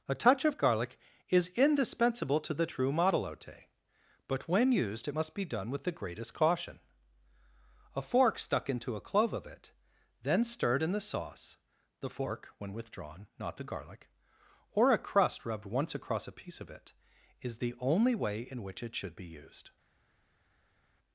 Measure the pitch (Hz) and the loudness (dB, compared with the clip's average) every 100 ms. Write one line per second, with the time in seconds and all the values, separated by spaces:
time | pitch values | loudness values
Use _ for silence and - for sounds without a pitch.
0 | - 139 240 269 311 - 135 110 123 - | -4 4 6 6 2 4 4 4 -2 -6
1 | _ _ _ 180 175 - 294 294 262 - | _ _ _ 2 2 2 4 4 0 2
2 | 240 233 131 151 - 147 165 - 131 151 | 2 2 0 0 0 -2 -2 0 0 4
3 | 180 165 90 78 - - - _ _ _ | 2 2 -2 -8 -14 -16 -20 _ _ _
4 | _ _ - 131 - 190 254 233 107 110 | _ _ -6 -6 0 2 4 4 2 -2
5 | - 135 160 - 185 110 101 139 - 156 | -4 -2 -4 -4 -4 -4 -2 -4 -4 -4
6 | 92 87 - - 156 175 - 76 _ _ | -8 -6 -10 2 2 2 -4 -12 _ _
7 | _ _ _ _ _ _ _ _ _ - | _ _ _ _ _ _ _ _ _ -8
8 | - 247 247 - - 131 - 123 - 107 | 2 4 4 2 -2 -2 0 -4 -2 -6
9 | - 196 226 123 76 78 - _ _ _ | 0 2 2 -2 -8 -18 -20 _ _ _
10 | _ _ 120 180 233 - 127 131 160 202 | _ _ 0 2 2 0 2 2 0 -2
11 | - 98 78 - - - _ _ _ _ | -2 -4 -6 -10 -12 -12 _ _ _ _
12 | 131 - 131 113 - _ 98 101 - - | -8 -4 -4 -4 -10 _ -8 -8 -10 -10
13 | 76 85 104 - 92 - 135 85 78 95 | -10 -12 -16 -8 -8 -6 -8 -8 -8 -16
14 | - _ _ _ _ _ _ - 262 233 | -20 _ _ _ _ _ _ 2 4 4
15 | - 202 185 - 117 110 101 117 160 - | 2 4 4 0 -6 -6 -2 -2 0 -4
16 | - 110 - - - - 82 76 - _ | -2 -2 -2 -10 -12 -10 -10 -14 -18 _
17 | _ _ _ _ 123 113 123 120 127 175 | _ _ _ _ -8 -4 -4 -2 0 4
18 | 247 220 110 104 127 127 95 - 120 - | 4 2 -2 -2 -6 -8 -8 -8 -8 -6
19 | 92 85 87 78 69 - - _ _ _ | -8 -8 -12 -12 -14 -16 -16 _ _ _
20 | _ _ _ _ _ _ _ _ _ _ | _ _ _ _ _ _ _ _ _ _
21 | _ | _